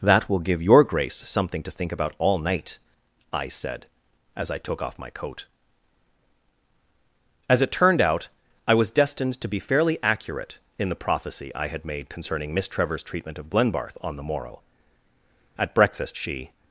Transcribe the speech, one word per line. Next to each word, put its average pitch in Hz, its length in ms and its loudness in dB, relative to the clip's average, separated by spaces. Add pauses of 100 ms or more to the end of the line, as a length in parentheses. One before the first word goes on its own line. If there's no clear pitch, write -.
"That 98 260 4
will 95 120 2
give 82 240 0
your 120 200 10
Grace 71 320 -2
something - 460 -4
to - 80 -8
think 85 220 -6
about 78 260 -4
all 90 220 2
night," 78 400 -4 (520)
I 69 180 -4
said, 62 360 -6 (500)
as 85 140 -4
I 76 80 -4
took - 240 -6
off 65 160 -6
my 62 140 -12
coat. - 340 -10 (2000)
As 127 140 6
it 131 100 0
turned 180 300 4
out, 82 280 2 (380)
I 117 60 6
was 113 160 4
destined 135 500 0
to - 80 -6
be 101 120 -2
fairly 160 420 0
accurate 107 580 -4 (200)
in 98 100 0
the 82 120 -4
prophecy - 520 -4
I 73 140 -4
had 76 180 -8
made 73 240 -6
concerning 76 440 -6
Miss 92 140 0
Trevor's 80 360 -2
treatment 78 340 -8
of 76 120 -12
Glenbarth 90 520 0
on 80 140 -6
the 71 80 -10
morrow. 65 400 -6 (920)
At 101 200 -4
breakfast 101 400 4
she 67 360 -8 (180)